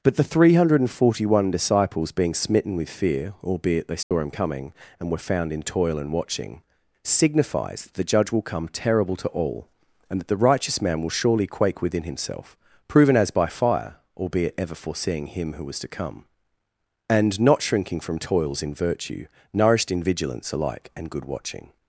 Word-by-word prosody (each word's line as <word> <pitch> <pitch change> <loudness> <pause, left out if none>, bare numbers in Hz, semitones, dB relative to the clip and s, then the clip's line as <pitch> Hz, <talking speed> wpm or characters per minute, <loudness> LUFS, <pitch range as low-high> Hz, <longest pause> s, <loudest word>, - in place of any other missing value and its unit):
But 135 - +4
the, 150 - +4
three 170 +3 +7
hundred 155 -7 +5
forty 110 -3 +2
one 100 -3 +4
disciples 90 -3 +1
being 85 -3 0
smitten 105 +2 +1
with 80 -3 -4
fear, 95 +9 -3
albeit 90 -2 -1
they 85 - -5
saw 85 +1 -1
Him 75 -2 -5
coming, 70 -6 -5 0.3
and 85 0 -6
were 80 - -4
found 85 -5 -2
in 75 0 -5
toil 80 0 -1
and 75 +1 -7
watching, 85 0 -5 0.4
signifies 155 -2 +2
that - - -21
the - - -3
Judge 105 -1 +3
will 110 -2 0
come 80 -3 -6
terrible 105 -5 0
to - - -6
all, - - -5 0.4
and 95 0 -3
that 85 - -16
the 105 +2 -1
righteous 130 +1 +4
man 80 -2 -1
will 80 - -3
surely 115 0 +2
quake - - -1
within 85 -2 -3
himself, 85 -6 -8 0.3
proven 145 -4 +7
as 105 -5 +3
by - - +2
fire, - - -1 0.2
albeit 90 -1 -2
ever 85 -3 -5
foreseeing 75 0 -5
Him 80 0 -7
Who 75 - -10
was 70 - -7
to - - -8
come, - - -9 0.8
and 105 -2 +3
not 140 +6 +6
shrinking 90 -5 -1
from 80 0 -5
toils 75 -4 -1
in 75 -2 -6
virtue, 85 +1 -4 0.3
nourished 110 +1 +4
in 90 -2 -2
vigilance 85 -9 -3
alike - - -5
and 80 0 -9
good - - -8
watching. - - -9
90 Hz, 185 wpm, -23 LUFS, 80-110 Hz, 0.8 s, three